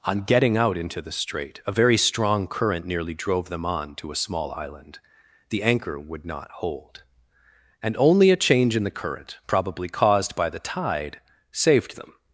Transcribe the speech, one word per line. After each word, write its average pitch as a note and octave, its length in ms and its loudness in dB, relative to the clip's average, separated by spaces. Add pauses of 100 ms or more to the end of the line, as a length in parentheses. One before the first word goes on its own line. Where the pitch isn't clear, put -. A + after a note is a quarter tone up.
On G2 180 -2
getting B2 360 4
out A2 200 2
into E2+ 240 -6
the D#2+ 100 -14
strait - 560 -8
a - 40 -4
very A2+ 280 4
strong G#2 500 0
current F2 380 -2
nearly E2+ 280 -4
drove F#2 360 -2
them E2+ 160 -6
on D2+ 300 -4
to D2+ 160 -10
a D2 40 -8
small D#2+ 380 -6
island, D2 440 -12 (520)
the G2+ 120 -2
anchor G#2+ 380 0
would D#2 240 -12
not D#2 280 -10
hold, - 520 -8 (800)
and A2 160 -4
only F#3 320 6
a F#3 60 6
change B2+ 400 4
in G#2+ 80 2
the G2+ 60 -2
current, - 560 -10
probably F2+ 440 -2
caused G2+ 460 2
by E2+ 120 0
the E2+ 120 -8
tide, D#2+ 600 -6 (320)
saved - 440 2
them. - 180 -18 (200)